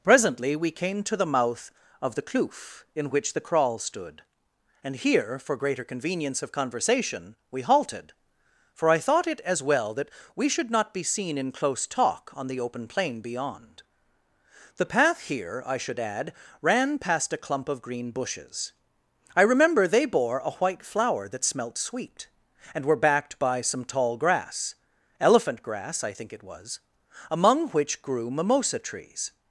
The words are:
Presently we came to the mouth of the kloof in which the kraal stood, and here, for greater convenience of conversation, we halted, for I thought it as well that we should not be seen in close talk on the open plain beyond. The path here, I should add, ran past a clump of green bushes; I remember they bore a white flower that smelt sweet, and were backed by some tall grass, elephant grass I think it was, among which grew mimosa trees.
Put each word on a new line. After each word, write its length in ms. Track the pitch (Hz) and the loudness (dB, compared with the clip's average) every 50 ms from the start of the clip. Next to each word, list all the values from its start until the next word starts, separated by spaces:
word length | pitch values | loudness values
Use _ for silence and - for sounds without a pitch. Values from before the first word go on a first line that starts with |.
| _ | _
Presently 520 | 185 240 269 226 185 123 - 120 135 151 | 8 8 8 8 2 0 0 -2 -2 0
we 160 | 151 170 165 | 0 0 -2
came 320 | 156 - 180 185 196 208 202 | -2 -2 -4 -2 -2 -4 -4
to 140 | - 220 | -4 0
the 100 | 190 190 | 0 0
mouth 420 | 160 139 127 120 120 117 - - - _ _ _ _ _ _ | 2 4 4 2 2 0 -4 -12 -20 _ _ _ _ _ _
of 140 | - 131 110 | -6 -4 -4
the 80 | - - | -4 -6
kloof 640 | - - 262 175 110 - - - - - - - _ _ | -2 -2 0 0 -2 -4 -14 -18 -18 -18 -20 -20 _ _
in 160 | 156 147 135 | -6 -6 -2
which 220 | 123 143 - - - | -2 -2 -2 -2 -6
the 80 | 160 | -6
kraal 360 | - - 170 160 139 123 117 | -4 2 2 2 2 2 0
stood, 460 | 110 - - - 104 90 80 73 - _ _ _ _ _ _ _ _ _ _ _ _ - | -4 -8 -8 -8 -10 -12 -12 -14 -18 _ _ _ _ _ _ _ _ _ _ _ _ -10
and 120 | 139 135 | -10 -8
here, 420 | 120 - 277 277 170 110 107 127 | -2 0 4 4 4 2 0 -8
for 180 | 135 - - 143 | -8 -4 -6 -4
greater 280 | 113 139 139 135 127 120 | -2 -2 -2 -2 -4 -6
convenience 580 | - 131 123 120 165 185 175 151 139 131 - | -8 -8 -6 -4 -4 -4 -2 -4 -4 -4 -6
of 100 | 151 - | -8 -6
conversation, 840 | - 147 135 123 113 117 - - 247 269 - - - 95 85 92 113 _ _ _ | -4 -4 -4 -4 -4 -2 0 2 2 2 0 -4 -6 -8 -12 -16 -20 _ _ _
we 100 | - 131 | -8 -6
halted, 520 | 123 160 254 294 269 - - 90 - - _ _ _ _ _ _ _ _ _ _ _ _ _ | 2 4 4 4 4 0 -10 -12 -14 -16 _ _ _ _ _ _ _ _ _ _ _ _ _
for 160 | - 160 160 | 2 4 4
I 80 | 160 | 4
thought 300 | 160 - - 294 339 349 | 4 4 2 2 2 2
it 140 | 339 302 - | 0 -6 -4
as 200 | - 180 185 - | -4 -4 -2 -2
well 320 | 135 143 147 127 110 107 110 | 2 2 2 2 2 -2 -4
that 160 | 127 143 - - - - - _ | -6 -6 -8 -10 -20 -20 -14 _
we 140 | - 247 294 | -2 0 0
should 220 | - - 302 226 | 0 -2 -2 0
not 200 | 233 220 214 - | 0 0 0 0
be 120 | - 190 165 | -4 -6 -4
seen 340 | - - - 196 175 147 | -2 -2 -2 -2 -2 -2
in 140 | 139 135 131 | -2 -4 -4
close 340 | - - 156 143 131 - - | -4 0 0 0 0 -2 -6
talk 460 | - - 254 247 - 156 - _ - - | -4 0 2 2 2 2 -2 _ -16 -12
on 140 | 139 131 | -10 -8
the 120 | 131 131 127 | -6 -4 -4
open 280 | 120 120 - 123 117 | -4 -6 -6 -8 -12
plain 340 | 113 - 196 190 151 120 113 | -4 -2 -2 -2 -2 -4 -8
beyond. 600 | 104 120 120 123 139 135 113 - 117 110 _ - _ _ _ _ _ _ _ _ _ _ _ _ _ _ _ - - - _ | -8 -8 -6 -6 -6 -6 -8 -10 -18 -20 _ -20 _ _ _ _ _ _ _ _ _ _ _ _ _ _ _ -20 -20 -20 _
The 100 | - 185 | -6 -6
path 360 | - - 226 285 330 339 - - | 0 2 2 4 4 2 -2 -6
here, 360 | - 156 120 90 85 101 127 131 | -6 -6 -6 -4 -6 -8 -8 -4
I 100 | 131 135 | -4 -6
should 220 | 123 - - 120 120 | -4 -4 -6 -6 -6
add, 340 | 113 107 101 110 139 170 - - - - - _ - | -6 -6 -4 -6 -6 -8 -10 -16 -20 -20 -18 _ 2
ran 340 | 160 202 247 262 277 302 | 2 4 4 2 0 -2
past 360 | 277 - 190 165 151 - - 165 | -4 0 0 0 0 0 -4 -6
a 40 | |
clump 320 | 156 - - 143 139 131 - | -8 -4 -4 -4 -4 -2 -4
of 140 | 143 123 - | -6 -6 -6
green 260 | 120 123 120 123 120 | -10 -8 -8 -8 -6
bushes; 640 | 110 127 127 - - - 71 - - - - - _ _ _ _ _ _ _ _ _ _ _ _ - | -6 -6 -6 -6 -8 -10 -12 -12 -10 -10 -10 -10 _ _ _ _ _ _ _ _ _ _ _ _ 4
I 80 | 175 196 | 4 6
remember 440 | 220 254 262 311 330 330 233 190 | 6 6 6 6 6 6 4 4
they 200 | 175 180 240 311 | 6 4 2 2
bore 320 | 247 - 147 123 117 120 135 | 4 2 0 2 2 -2 -2
a 180 | - 143 135 | -2 -4 -2
white 240 | - 185 185 185 - | 0 -2 -2 -2 -4
flower 480 | - - - 208 233 247 170 107 98 101 | -14 -4 -2 0 0 2 0 -2 -4 -8
that 160 | - - - | -6 -2 -2
smelt 320 | - - 135 117 120 - | -2 0 -2 -6 -6 -4
sweet, 500 | - - - - 254 190 - _ - - _ _ _ _ _ _ _ - - - | -6 -6 -6 -6 -8 -10 -10 _ -18 -18 _ _ _ _ _ _ _ -20 -8 -8
and 120 | 160 131 | -4 2
were 100 | 143 156 | 2 2
backed 420 | 123 156 151 143 147 - - - | 4 6 4 4 4 0 -4 -4
by 240 | _ 143 127 127 127 | _ 0 0 0 0
some 240 | 117 - - 127 123 | -2 -2 -4 -4 -8
tall 320 | - - 135 127 117 120 | -4 0 0 0 0 0
grass, 560 | 113 147 170 180 135 87 - - - - - - _ _ _ _ _ _ _ _ _ | 0 2 2 2 2 -2 -8 -8 -8 -8 -8 -10 _ _ _ _ _ _ _ _ _
elephant 420 | - 160 220 226 - - 123 - | 6 8 8 8 6 2 -6 -6
grass 420 | - 117 107 101 92 135 165 - - | -8 -8 -8 -8 -8 -8 -6 -4 -6
I 80 | 107 | -6
think 220 | 98 - 113 104 113 | -6 -8 -12 -12 -12
it 80 | 104 | -16
was, 380 | 104 95 87 80 95 120 - - _ _ _ _ _ _ - - - - | -14 -14 -16 -14 -12 -14 -14 -14 _ _ _ _ _ _ -20 -20 -6 -6
among 380 | 160 165 180 214 254 311 339 | 0 4 6 6 6 6 0
which 340 | 262 - 151 147 - - - | 2 2 2 2 2 -4 -8
grew 300 | - 139 131 120 113 120 | -4 -4 -4 -2 -2 -4
mimosa 480 | 131 151 170 202 262 277 - - - 117 | -2 -2 2 4 2 2 2 0 -4 -4
trees. 520 | - - - 95 - - _ - - - _ _ _ _ | -6 -8 -12 -12 -14 -12 _ -8 -8 -8 _ _ _ _